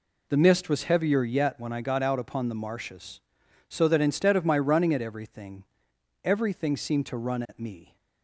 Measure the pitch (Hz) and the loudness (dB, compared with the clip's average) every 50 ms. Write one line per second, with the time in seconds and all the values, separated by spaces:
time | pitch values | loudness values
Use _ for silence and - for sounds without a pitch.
0 | _ _ _ _ _ _ 143 139 165 185 180 - - - 151 - - - 170 170 | _ _ _ _ _ _ 2 6 6 6 6 4 2 -2 -2 -2 0 0 0 2
1 | 160 156 143 135 123 117 120 139 143 139 - - 120 117 117 117 113 135 131 135 | 2 2 0 0 0 0 0 0 0 0 -2 -6 -8 -8 -6 -6 -4 -4 -2 -2
2 | 135 135 139 127 120 - - 135 123 120 113 110 107 107 113 117 - - 95 87 | 0 0 -2 -2 -4 -6 -6 -4 -4 -4 -4 -6 -6 -8 -8 -10 -12 -14 -16 -16
3 | - - - - _ _ _ _ _ _ _ _ _ _ - - 170 156 160 151 | -18 -20 -20 -20 _ _ _ _ _ _ _ _ _ _ 0 0 2 4 4 4
4 | 147 147 147 - - 196 202 190 160 165 151 143 139 139 151 165 175 170 151 127 | 4 2 2 2 2 2 2 4 2 2 2 2 2 2 2 4 4 2 0 0
5 | 117 113 107 110 110 - _ 107 101 98 98 98 98 _ _ _ _ _ _ _ | -2 -6 -8 -10 -12 -12 _ -14 -14 -12 -14 -16 -18 _ _ _ _ _ _ _
6 | _ _ _ _ - 170 202 202 233 214 185 _ - 147 147 131 - - 156 143 | _ _ _ _ 0 0 0 2 0 -2 -2 _ -2 -2 -2 -2 -2 -2 0 0
7 | 139 - 127 117 113 123 123 120 120 - - - 117 113 98 85 90 _ _ _ | 0 -2 -6 -6 -4 -4 -4 -4 -6 -8 -8 -10 -10 -10 -10 -12 -18 _ _ _
8 | _ _ _ _ | _ _ _ _